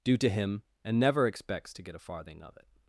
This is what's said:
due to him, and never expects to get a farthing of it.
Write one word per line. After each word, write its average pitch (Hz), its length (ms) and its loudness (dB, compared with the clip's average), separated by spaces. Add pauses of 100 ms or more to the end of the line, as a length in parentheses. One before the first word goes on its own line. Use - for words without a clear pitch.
due 127 140 4
to 123 120 4
him, 101 340 0 (200)
and 113 160 2
never 135 280 4
expects - 460 -6
to 92 100 -16
get 87 120 -12
a 82 40 -14
farthing 85 440 -12
of - 140 -18
it. - 140 -20 (180)